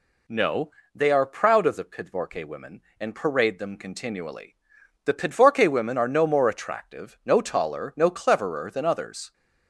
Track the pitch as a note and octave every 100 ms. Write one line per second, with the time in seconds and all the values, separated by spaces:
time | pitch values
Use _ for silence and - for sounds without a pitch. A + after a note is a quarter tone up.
0 | _ _ _ A2+ F2+ F#2 D#3 _ _ -
1 | D3 C#3+ C3+ - G#3+ A3 D#3+ G#2+ - -
2 | F2+ F#2 E2 F2+ D2+ D2 C2 - _ _
3 | A2 A2 D#3 C3 A2 F#2+ G2+ G2 F#2+ F#2
4 | B2 G2 D#2+ A#1+ G1+ _ _ _ _ _
5 | - - E3+ - C4 C4+ F#3+ C3+ A2 C3
6 | B2 D3 D#3+ D3 A#2+ - - A#1 _ C2+
7 | G2 _ A#2 G3 A#3 - D#2+ C#2+ A#2 -
8 | E3+ F3+ - G#3+ G2 D2+ F2 C3 D#3+ D3+
9 | A1+ - - _ _ _